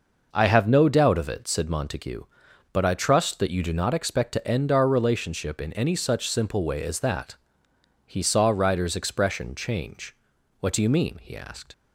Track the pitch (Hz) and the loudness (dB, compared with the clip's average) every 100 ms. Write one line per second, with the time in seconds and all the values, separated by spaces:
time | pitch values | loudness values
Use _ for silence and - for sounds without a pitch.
0 | _ _ _ - 107 113 104 135 156 151 | _ _ _ 2 6 6 6 4 6 6
1 | 143 82 73 - - - 78 78 71 71 | 4 2 -2 -8 -4 -4 -2 -2 -4 -8
2 | 67 58 - _ _ _ _ 95 92 92 | -10 -12 -14 _ _ _ _ 0 0 0
3 | - 143 - - 95 90 85 82 98 165 | 2 2 2 -4 -2 -2 -2 0 0 -2
4 | - - 117 - - 123 143 139 131 131 | -2 -2 -2 -4 -2 -2 2 2 4 2
5 | 117 117 - 78 78 73 76 104 139 175 | 2 0 -4 -6 -8 -6 -8 -4 -2 -2
6 | - 117 - - 110 107 80 71 76 80 | -2 -2 -2 -2 -2 0 -2 -2 -4 -4
7 | 131 85 - - _ _ _ _ _ _ | -2 -4 -8 -20 _ _ _ _ _ _
8 | _ 98 85 107 110 98 95 92 87 92 | _ -4 0 4 4 4 2 2 0 -4
9 | - - 98 - 60 80 - 107 71 - | -6 0 0 -2 -10 -8 -6 -6 -6 -14
10 | - _ _ _ _ _ 95 - 107 156 | -18 _ _ _ _ _ -4 0 2 2
11 | 101 - - - - - - - _ | 0 -6 -16 -16 -14 -18 -20 -20 _